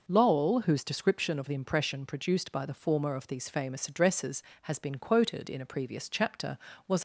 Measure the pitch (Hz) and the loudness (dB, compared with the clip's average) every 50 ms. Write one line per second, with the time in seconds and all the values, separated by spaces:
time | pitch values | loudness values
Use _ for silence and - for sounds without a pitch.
0 | _ - 175 208 247 240 165 143 143 165 233 254 - 175 151 135 - - 147 - | _ 4 4 6 6 6 4 4 4 2 2 2 4 2 2 2 0 -4 -6 0
1 | - 147 131 - - - 160 143 135 143 143 135 127 - - 156 131 - - 139 | 2 2 2 2 -2 -2 -2 -4 -4 -4 -4 -6 -2 0 0 0 0 0 -4 -6
2 | 135 - - 135 - - 180 175 - - - 143 135 - 139 - - 170 156 147 | -8 -8 -8 -4 0 0 0 0 0 -4 -6 -6 -6 -6 -10 -4 0 2 2 2
3 | 143 147 135 131 - - 139 127 - - - 151 135 131 131 135 - - 143 - | 2 0 -2 -4 -6 -8 -8 -8 -8 -4 -4 -4 -4 -4 -6 -6 -8 -8 2 4
4 | 170 190 185 - - - 135 - - - - _ _ - 156 - - 139 139 131 | 4 4 4 2 -4 -4 -6 -8 -12 -14 -20 _ _ -6 -6 -4 -4 -6 -6 -6
5 | - - 226 233 233 - - - - - - 131 131 - - 143 131 120 107 120 | 0 4 4 4 4 2 0 -8 -8 -8 -8 -8 -10 -6 -6 -6 -6 -4 -6 -10
6 | - - - - - - - - - 143 135 - - - - - _ - 190 170 | -8 -6 0 0 0 0 0 -6 -6 -6 -6 -8 -14 -20 -20 -20 _ -2 0 0